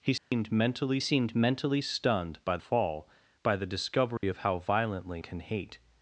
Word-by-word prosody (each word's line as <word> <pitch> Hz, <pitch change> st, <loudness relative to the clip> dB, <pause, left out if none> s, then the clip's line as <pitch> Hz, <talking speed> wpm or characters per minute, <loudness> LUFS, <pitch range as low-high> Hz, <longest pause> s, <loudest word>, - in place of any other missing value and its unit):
He 135 Hz, -, +3 dB
seemed 120 Hz, -4 st, -2 dB
mentally 125 Hz, +5 st, +2 dB
seemed 130 Hz, -5 st, +2 dB
mentally 135 Hz, +5 st, +3 dB
stunned 90 Hz, -, 0 dB
by 90 Hz, -1 st, 0 dB
fall, 80 Hz, -4 st, -1 dB, 0.3 s
by 100 Hz, -, +3 dB
the 100 Hz, -, -4 dB
discovery 115 Hz, +3 st, 0 dB
of 95 Hz, -, -3 dB
how 95 Hz, -3 st, 0 dB
violently 95 Hz, -3 st, -1 dB
can 85 Hz, +1 st, -9 dB
hate. 95 Hz, -, -7 dB
110 Hz, 160 wpm, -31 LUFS, 90-125 Hz, 0.3 s, He